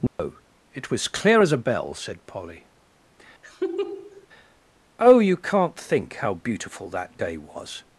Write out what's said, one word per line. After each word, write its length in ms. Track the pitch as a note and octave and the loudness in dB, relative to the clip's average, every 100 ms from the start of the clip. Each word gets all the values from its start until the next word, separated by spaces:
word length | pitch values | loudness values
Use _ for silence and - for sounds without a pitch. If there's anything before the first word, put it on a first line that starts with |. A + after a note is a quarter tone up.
"No; 340 | C#3 - C#2+ - _ _ _ | -4 4 4 4 _ _ _
it 160 | C#3 - | -14 -4
was 180 | A2+ - | -4 -2
clear 360 | - G3 A3+ | 2 6 6
as 100 | F#3 | 6
a 60 | C#3+ | 2
bell," 360 | A#2+ G2+ C#2 | 0 -4 -6
said 320 | - - - | -10 -14 -14
Polly. 440 | - G2 E2+ E2 _ _ _ _ _ _ - - - - F4 F4+ G4+ - - - _ - _ _ _ _ _ - | -14 -14 -14 -18 _ _ _ _ _ _ -20 -20 -20 -8 -8 -6 -8 -10 -18 -20 _ -20 _ _ _ _ _ 2
"Oh, 220 | A#3 B3+ | 6 6
you 180 | G3+ F3+ | 4 -2
can't 400 | - G3+ E3+ - | -2 0 -2 -6
think 380 | - D3 D#2+ - | -4 -4 -4 -8
how 180 | A2+ | -6
beautiful 560 | F2+ A#2+ G2+ - - F#2 | -6 -6 -8 -10 -14 -12
that 280 | F#2 F2+ - | -10 -12 -10
day 220 | F#2 D#2+ | -10 -10
was! 460 | D2+ D2+ - - _ | -14 -16 -16 -18 _